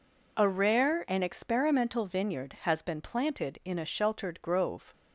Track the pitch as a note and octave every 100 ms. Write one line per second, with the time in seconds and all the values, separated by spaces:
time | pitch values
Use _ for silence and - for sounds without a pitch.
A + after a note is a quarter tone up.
0 | _ _ _ - G3+ F#3 G3+ A3+ C#4 E4+
1 | - F#3+ F3+ - - A#3 D4+ C#4 A#3 A#3+
2 | G3 F#3 G#3 D3 C3 - - D#3+ - D#3
3 | - A#3+ D4 C#4+ C#3 - F#3 F3 D#3 -
4 | G#3+ G#3+ F#3 E3 - F3+ D#3 F2+ - -
5 | _